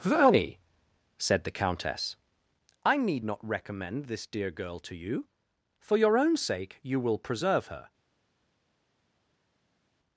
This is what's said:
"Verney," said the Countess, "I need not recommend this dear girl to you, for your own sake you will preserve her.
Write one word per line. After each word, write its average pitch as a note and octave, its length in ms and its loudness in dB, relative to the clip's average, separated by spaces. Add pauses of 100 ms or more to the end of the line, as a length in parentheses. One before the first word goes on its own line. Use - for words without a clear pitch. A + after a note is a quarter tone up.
"Verney," G3+ 560 4 (600)
said F#2 240 2
the - 80 -6
Countess, - 640 -4 (680)
"I C4 140 4
need F3 260 -2
not G#2+ 240 -6
recommend G#2 600 -6
this A2+ 220 -8
dear G2+ 220 -4
girl F2 300 -8
to - 160 -14
you, G#2+ 320 -6 (520)
for - 180 0
your A3 220 4
own D#4 180 2
sake F#2+ 460 -4
you C3+ 160 0
will A#2 180 2
preserve C3+ 480 0
her. C#2 220 -12 (2250)